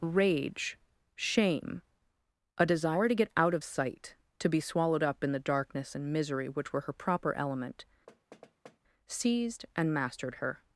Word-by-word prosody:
Rage, 170 Hz, -2 st, +1 dB, 0.3 s
shame, 210 Hz, -, +1 dB, 0.7 s
a 175 Hz, -, +7 dB
desire 170 Hz, +4 st, +3 dB
to 240 Hz, -, +4 dB
get 225 Hz, -2 st, +2 dB
out 165 Hz, +2 st, +6 dB
of 165 Hz, -3 st, 0 dB
sight, 135 Hz, -5 st, -5 dB, 0.2 s
to -, -, +2 dB
be 160 Hz, -2 st, +2 dB
swallowed 165 Hz, 0 st, +2 dB
up 145 Hz, -1 st, 0 dB
in 140 Hz, -, 0 dB
the 135 Hz, -, -1 dB
darkness 140 Hz, 0 st, -2 dB
and 145 Hz, +1 st, -4 dB
misery 145 Hz, -4 st, -1 dB
which 145 Hz, +1 st, -5 dB
were -, -, -1 dB
her 145 Hz, 0 st, -7 dB
proper 175 Hz, -4 st, 0 dB
element, 135 Hz, -3 st, -5 dB, 1.2 s
seized 235 Hz, -1 st, 0 dB
and 165 Hz, -1 st, +2 dB
mastered 130 Hz, -3 st, -2 dB
her. -, -, -4 dB
155 Hz, 150 wpm, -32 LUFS, 140-175 Hz, 1.2 s, a